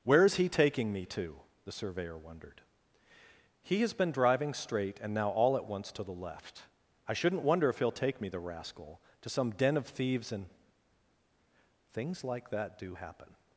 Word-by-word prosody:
"Where 145 +9 +9
is 200 - +7
he 180 -1 +4
taking 140 - +3
me 95 -2 -5
to?" 75 -6 -7 0.2
the - - -10
surveyor 90 -4 -6
wondered. 80 0 -17 1.0
"He 190 +5 0
has 235 - +2
been 185 -3 +1
driving 135 +2 +4
straight 100 -4 -3
and 105 0 -6
now 105 -1 +1
all 120 +6 +4
at - - -7
once 100 -1 -7
to 105 - -7
the 95 -1 -9
left. 90 0 -12 0.4
I - - -2
shouldn't 175 0 +2
wonder 155 +2 +5
if - - -1
he'll 120 -2 +2
take 130 -2 -2
me, 100 - -4
the 95 -1 -6
rascal, 85 -2 -11 0.2
to - - -9
some 130 -4 0
den 135 +6 +3
of 145 - 0
thieves... 130 -3 -2
and.... 100 -4 -7 1.4
Things 160 +8 -6
like 120 -1 -6
that 105 0 -5
do 95 -2 -11
happen." 90 - -15
120 Hz, 185 wpm, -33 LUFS, 95-140 Hz, 1.4 s, Where